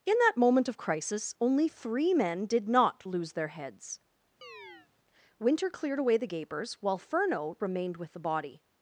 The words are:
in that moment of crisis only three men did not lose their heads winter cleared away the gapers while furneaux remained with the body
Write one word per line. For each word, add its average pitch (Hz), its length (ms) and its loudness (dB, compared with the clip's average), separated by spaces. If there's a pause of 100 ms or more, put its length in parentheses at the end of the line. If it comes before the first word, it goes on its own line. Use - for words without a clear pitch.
in 392 180 2
that 453 160 4
moment 247 300 6
of 233 100 -6
crisis - 600 -4
only 269 280 2
three 302 500 0
men 185 300 0
did 214 240 0
not 240 360 4
lose 180 280 -4
their 156 160 -4
heads 143 520 -14 (1400)
winter 302 320 2
cleared 277 300 -6
away 240 180 2
the 226 80 -2
gapers 170 560 -8
while 196 180 -2
furneaux 190 640 -2
remained 180 360 -4
with 165 160 -12
the 175 80 -16
body 151 400 -4 (220)